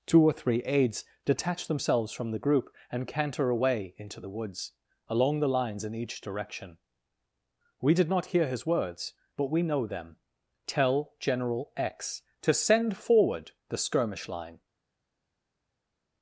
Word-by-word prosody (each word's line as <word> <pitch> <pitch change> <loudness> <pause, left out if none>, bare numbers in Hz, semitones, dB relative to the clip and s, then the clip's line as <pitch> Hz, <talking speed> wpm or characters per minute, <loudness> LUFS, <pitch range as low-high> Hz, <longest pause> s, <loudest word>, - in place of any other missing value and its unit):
Two 165 - +8
or 155 -1 +6
three 120 -2 0
aides 135 -6 +2 0.2
detach 175 +5 0
themselves 120 -7 +1
from 115 -2 -5
the 110 - -3
group 145 -3 +2 0.2
and 125 +1 -3
canter 145 -3 -1
away 120 -6 +1
into 105 -1 -11
the - - -10
woods, 100 -3 -7 0.3
along 130 +6 +2
the 150 -2 +2
lines 125 -6 -1
in 110 +1 -5
each 115 +1 -6
direction. 100 -4 -8 1.0
We 145 +5 +5
did 175 -1 +3
not 185 -2 +1
hear 175 -4 +3
his 125 -3 -5
words, 90 - -1 0.2
but 140 0 -2
we 165 +2 +3
know 145 -8 0
them: 85 -5 -9 0.5
"Tell 140 +2 +1
General 120 -1 -1
X - - -4 0.2
to - - +5
send 220 -1 +4
forward 210 - +4 0.2
the - - -5
skirmish - - 0
line." 85 -1 -9
125 Hz, 150 wpm, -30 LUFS, 110-150 Hz, 1.0 s, Two